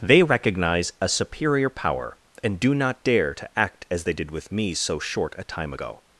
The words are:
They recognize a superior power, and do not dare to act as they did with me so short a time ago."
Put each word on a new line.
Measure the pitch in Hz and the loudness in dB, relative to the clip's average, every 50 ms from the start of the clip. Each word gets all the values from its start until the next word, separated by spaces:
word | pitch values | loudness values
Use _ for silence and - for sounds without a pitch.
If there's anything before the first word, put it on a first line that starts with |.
They | - 95 135 180 180 | 6 8 8 8 8
recognize | 151 131 117 - 113 90 92 87 85 85 87 87 - - _ | 6 4 2 2 0 0 2 2 2 2 2 0 -2 -2 _
a | 95 | -2
superior | 92 - - 107 - - - 151 151 143 139 135 131 | -2 0 -2 -2 -4 -4 -2 0 0 2 2 0 -2
power, | - - - 85 71 - - 58 - _ _ _ _ - - | -2 -2 -2 -2 -2 -2 -4 -8 -12 _ _ _ _ -4 -4
and | 110 101 87 | -4 -2 2
do | 113 131 143 | 2 2 2
not | 139 139 131 127 _ _ | 2 0 -2 -4 _ _
dare | 135 120 107 80 71 | 2 4 4 2 0
to | 69 - - - _ | -4 -8 -14 -6 _
act | 107 107 95 - _ - _ | -2 -2 -2 -2 _ -6 _
as | 90 87 82 | -4 -2 -2
they | 90 85 | -2 -2
did | 85 80 73 | -2 -6 -6
with | 78 78 - - | -6 -10 -8 -6
me | 98 107 110 95 78 | -4 -2 -2 -2 -2
so | - - - 85 76 | -4 -4 -4 -4 -4
short | - - - 110 85 76 - - | -4 -4 -4 -4 -4 -4 -6 -12
a | 95 | -12
time | - - 85 80 73 | -10 -8 -8 -8 -8
ago." | 69 69 69 57 57 - _ _ _ | -8 -8 -10 -10 -10 -14 _ _ _